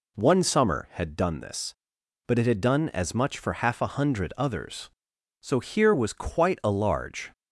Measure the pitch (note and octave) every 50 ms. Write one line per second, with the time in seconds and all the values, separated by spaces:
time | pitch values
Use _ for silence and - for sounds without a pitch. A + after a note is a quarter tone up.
0 | _ _ _ - G2+ C#3 F3+ F#3+ E3+ - - D#3 C3 G2 D2+ - - _ - -
1 | F2 D#2 D2 - F#2+ F2+ D#2+ C2+ G1+ - - - - - - _ _ _ _ _
2 | _ _ _ _ _ - A#2+ A#2 A#2 B2 A#2 F#2+ F2+ B2 C3+ D3 D#3+ - - -
3 | F2+ - - A2+ C3 C#3 - - - - F2 - - A#2 A#2+ - B2 A#2+ - -
4 | C#3+ D3 C3+ G2+ F2+ - - - C3+ C#3+ G#2+ D#2 A#1+ - - - - - _ _
5 | _ _ _ _ _ _ _ _ - - C#3 B2 - - - G#3+ G#3+ G#3+ G#3 C#3+
6 | A2+ G2+ - _ - - - - E3 F#3 F3+ - - G#2+ G2+ G2 G#2+ G#2 E2 C2
7 | A#1+ - - - - - _ _ _ _